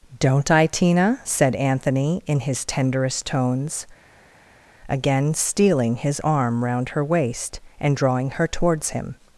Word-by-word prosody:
'Don't 140 +1 +2
I, 160 -1 +7
Tina?' 180 - +2
said 140 -4 +2
Anthony 135 - -1
in 150 -1 0
his 135 -1 -3
tenderest 130 -1 -1
tones, 130 +3 -2 1.0
again 140 +1 +1
stealing 165 - +3
his 145 +3 -3
arm 125 -6 +1
round 125 +1 -2
her 150 -1 -2
waist, 155 -6 -2 0.2
and 145 -1 +1
drawing 130 -1 0
her 165 +4 -1
towards 165 -2 -1
him. - - -8
140 Hz, 135 wpm, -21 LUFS, 130-155 Hz, 1.0 s, I